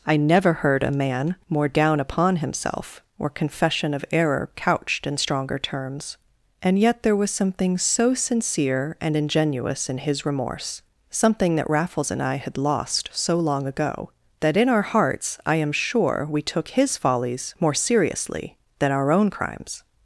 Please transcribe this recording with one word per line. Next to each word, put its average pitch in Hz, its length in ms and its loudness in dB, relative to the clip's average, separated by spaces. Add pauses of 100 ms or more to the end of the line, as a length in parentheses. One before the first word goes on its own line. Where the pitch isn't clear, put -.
I 151 120 4
never 165 360 6
heard 135 300 2
a 139 80 0
man 139 440 0 (120)
more 147 200 0
down 151 320 4
upon 175 380 2
himself, - 640 -6 (180)
or 147 100 -2
confession 156 640 -2
of 139 180 -6
error 156 440 0
couched - 500 -2
in 143 120 -4
stronger 135 420 -2
terms; 135 580 -8 (460)
and 185 160 4
yet 233 240 2
there 214 120 4
was 202 140 0
something 190 480 0
so 247 380 2
sincere 151 840 -2
and 156 160 0
ingenuous 147 760 0
in 135 80 -4
his 143 260 -2
remorse, - 560 -4 (300)
something 208 440 2
that 151 140 0
Raffles 151 400 0
and 131 120 -4
I 135 160 -2
had 135 200 -8
lost - 560 -2
so - 240 0
long 143 300 0
ago, - 420 -4 (300)
that 156 180 2
in 240 120 4
our 226 120 4
hearts - 640 0
I 156 120 2
am 151 140 0
sure 147 560 0
we 151 140 -2
took - 280 -4
his 269 280 -4
follies 127 640 -2
more 151 160 2
seriously - 840 0 (220)
than 139 120 2
our 139 200 2
own 202 180 4
crimes. - 540 -8 (220)